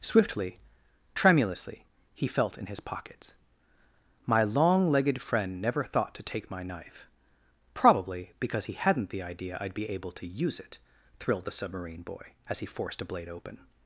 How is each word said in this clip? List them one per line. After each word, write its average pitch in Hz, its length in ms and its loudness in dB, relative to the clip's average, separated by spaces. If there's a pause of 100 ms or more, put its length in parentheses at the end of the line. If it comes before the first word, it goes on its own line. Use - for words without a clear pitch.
Swiftly, - 540 2 (560)
tremulously, 139 720 4 (300)
he - 100 -2
felt 120 320 0
in - 80 -8
his 101 140 -8
pockets. - 560 -12 (880)
"My 113 180 4
long 165 460 4
legged 139 320 2
friend 92 400 -2
never 120 220 0
thought - 320 -2
to - 80 -12
take - 260 -6
my 92 140 -6
knife 90 420 -12 (720)
probably 92 640 4
because 113 260 -2
he 101 80 -8
hadn't 143 380 0
the 95 100 -4
idea 90 400 -8
I'd 98 140 -6
be 107 120 -4
able 92 260 -6
to - 120 -10
use 120 340 -2
it," - 200 -16 (400)
thrilled 98 260 0
the - 120 -4
submarine 87 440 -8
boy, 90 320 -12 (160)
as 113 100 -2
he - 180 -8
forced - 240 -6
a 101 40 -6
blade 87 240 -8
open. 87 300 -12 (260)